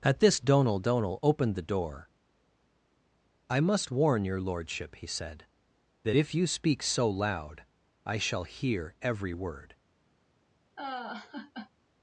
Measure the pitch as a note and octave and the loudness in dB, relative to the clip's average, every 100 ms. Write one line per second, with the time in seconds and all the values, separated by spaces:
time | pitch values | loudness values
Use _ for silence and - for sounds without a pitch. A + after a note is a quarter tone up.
0 | C3+ C3+ G#3+ - A#2 C#3 B2+ G2 G2+ B2 | 2 6 6 6 4 6 6 2 2 2
1 | G#2+ G2 C#3+ D3+ A#2+ F#2 E2 G2 E2 C#2+ | 0 2 2 2 0 0 -2 -2 -2 -8
2 | - _ _ _ _ _ _ _ _ _ | -16 _ _ _ _ _ _ _ _ _
3 | _ _ _ _ _ B2+ E3+ G#3 - B2+ | _ _ _ _ _ 0 2 0 -2 2
4 | D#3 A#2 F#2+ F#2+ F#2 F2 D#2+ - F2+ - | 2 2 0 -2 -2 -4 -6 -8 -10 -12
5 | - - D#2+ D2+ - _ _ _ _ _ | -10 -8 -8 -12 -20 _ _ _ _ _
6 | A2 C3+ D3+ D#3 F3+ - E3 C#3 - - | 2 2 2 0 0 0 0 0 -2 0
7 | A#2 F#2+ G#2 F2+ D2+ - - _ _ _ | 0 2 -2 -2 -8 -16 -20 _ _ _
8 | - A2 - G#2 F2+ - C3+ G2+ D#2+ - | -6 -4 -2 -4 -6 -4 -2 -2 -4 -6
9 | B2+ A2 G2 F2 F#2 D2 - - _ _ | -4 -2 -4 -4 -6 -8 -16 -20 _ _
10 | _ _ _ _ _ _ _ - C#4 B3+ | _ _ _ _ _ _ _ -10 -8 -8
11 | A3+ A3+ - D4 - B3+ G#3 _ _ _ | -8 -10 -12 -14 -12 -14 -16 _ _ _